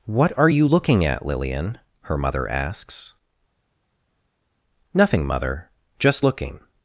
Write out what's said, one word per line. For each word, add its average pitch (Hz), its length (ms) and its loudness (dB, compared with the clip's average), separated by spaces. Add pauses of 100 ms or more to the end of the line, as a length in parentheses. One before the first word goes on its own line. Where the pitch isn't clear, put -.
"What 127 280 0
are 156 140 4
you 151 180 4
looking 143 440 4
at, 67 180 -2
Lillian?" 71 540 -4 (220)
her 76 180 -4
mother 67 280 -2
asks. - 680 -6 (1800)
"Nothing, 180 280 2
Mother; 67 460 -4 (300)
just 139 260 2
looking." 139 380 -2 (240)